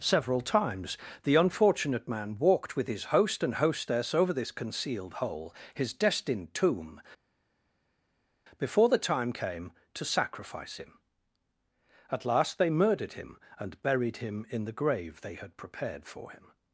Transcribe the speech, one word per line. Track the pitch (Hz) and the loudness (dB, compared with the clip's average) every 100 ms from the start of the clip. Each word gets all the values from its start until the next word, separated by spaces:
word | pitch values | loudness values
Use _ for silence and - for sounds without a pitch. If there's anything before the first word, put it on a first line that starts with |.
Several | - 180 123 127 | 4 2 2 -2
times | - 214 170 95 90 - - - | 4 4 4 -4 -6 -10 -12 -6
the | - | 4
unfortunate | 147 180 - 208 - 147 123 - | 6 6 6 4 4 0 -2 -2
man | 113 104 | -6 -4
walked | 107 160 185 - | 2 4 4 2
with | - 127 | -4 -2
his | 101 - | -4 2
host | 156 208 - | 4 4 0
and | 135 | -2
hostess | - 156 151 - 120 123 | 2 2 2 -2 -2 2
over | 156 180 | 2 2
this | 143 113 | 0 -4
concealed | - 113 - 147 110 92 | -6 -8 -6 -4 -6 -6
hole, | - 117 78 82 - - | -6 -4 -4 -10 -14 -16
his | - 127 | -6 -6
destined | - 208 - - 110 82 | 2 0 2 -2 -4 -4
tomb, | - 185 98 80 - - - _ _ _ _ _ _ _ _ _ _ _ _ _ - | 2 2 2 -6 -16 -20 -20 _ _ _ _ _ _ _ _ _ _ _ _ _ -6
before | 135 - 233 | 0 4 6
the | 247 | 4
time | - 143 120 | 2 0 0
came | 120 98 85 87 _ _ | -2 -6 -6 -10 _ _
to | - | -10
sacrifice | 160 - - - - - - - | -2 0 -2 -6 -12 -12 -12 -14
him. | - _ _ _ _ _ _ _ _ _ _ _ _ | -16 _ _ _ _ _ _ _ _ _ _ _ _
At | 127 | -6
last | 120 120 160 - | 2 2 2 2
they | 175 | 2
murdered | 156 214 196 98 | 4 4 2 -4
him | - 65 - - - | -10 -14 -16 -20 -10
and | 101 - | -10 -4
buried | 139 131 120 110 | 0 0 0 -4
him | 113 104 113 | -6 -6 -6
in | 117 | -6
the | 107 | -6
grave | 110 147 113 85 76 | -2 -2 -2 -6 -12
they | 104 87 | -12 -12
had | 98 - | -14 -14
prepared | - - 123 73 | -16 -8 -8 -8
for | - - - | -14 -16 -16
him. | - - _ _ | -18 -20 _ _